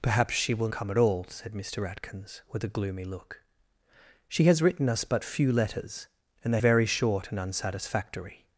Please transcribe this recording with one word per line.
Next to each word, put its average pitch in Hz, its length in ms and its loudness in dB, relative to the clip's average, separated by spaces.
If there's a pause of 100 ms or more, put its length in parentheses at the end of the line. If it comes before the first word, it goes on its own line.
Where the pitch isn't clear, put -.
"Perhaps 117 320 2
she - 220 -2
will 113 140 -2
come 104 200 -6
at 98 60 -2
all," 101 320 4
said - 260 -14
Mister 101 320 -6
Atkins, 95 640 -12
with 104 140 -4
a 104 80 -6
gloomy 95 320 -4
look; - 380 -12 (880)
"she - 140 4
has 160 180 8
written 143 260 2
us 117 160 -2
but - 200 0
few 135 280 2
letters, - 560 -2 (340)
and 117 120 0
they 110 60 2
very 117 300 6
short 101 440 0
and 104 80 -4
unsatisfactory. 95 1040 -6 (120)